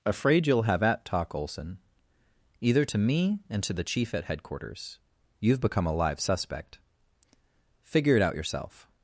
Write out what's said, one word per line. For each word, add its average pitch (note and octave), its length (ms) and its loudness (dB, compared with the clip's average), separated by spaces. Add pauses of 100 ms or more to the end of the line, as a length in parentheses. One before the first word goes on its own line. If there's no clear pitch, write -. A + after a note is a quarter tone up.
"Afraid D3 420 2
you'll A#2+ 160 4
have G2 200 2
at A2+ 220 2
talk, F2 300 -2
Olson. D2+ 440 -8 (800)
Either B2 260 4
to - 120 -4
me E3 420 2 (100)
and G2+ 140 -2
to - 100 -4
the F2 100 -4
Chief - 300 -4
at E2 120 -4
headquarters. - 760 -10 (400)
You've B2 220 2
become G2 260 0
a D#2+ 60 0
live D#2+ 260 0
suspect. - 600 -6 (1000)
Figure C#3+ 340 4
it G#2+ 60 6
out F2+ 140 2
yourself. - 560 -8 (140)